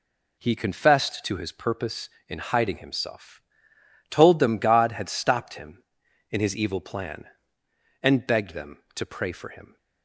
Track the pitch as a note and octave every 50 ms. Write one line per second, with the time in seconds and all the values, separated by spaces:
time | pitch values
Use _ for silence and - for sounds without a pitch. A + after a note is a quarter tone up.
0 | _ _ _ _ _ _ _ _ - A#2+ A2+ - - G2 F2+ - - D3+ D3 C3+
1 | - - - - - - G#2 F2 E2+ - - - - A#2 A#2 - A#2+ A2 - -
2 | - - _ _ _ _ E2+ E2 - - - A#2+ A#2 G2 E2 - D#2 C#2+ - -
3 | - - - - - - - _ _ _ _ _ _ _ _ _ _ _ _ _
4 | _ _ - - D#3 F3 F3 D3+ C#3 A#2 A2+ G2 A#2+ A2 A2+ A#2 A#2 A#2 A2 -
5 | G2+ - - - - - B2+ A#2+ - - - - D2+ D#2 D#2 _ _ _ _ _
6 | _ _ _ _ _ _ - G#2 G#2+ G2+ G2 A2 G#2+ G2+ F#2+ F#2 - - - G2
7 | F#2+ D#2 D2+ - - - _ _ _ _ _ _ _ _ _ _ _ _ _ _
8 | - C3+ C#3 B2 A#2 - A#2+ A2 G#2 F2+ E2+ D#2 D2 C#2+ C#2+ _ _ _ _ -
9 | - _ - - G#2+ F#2 F2 - - - - - - - _ _ _ _ _ _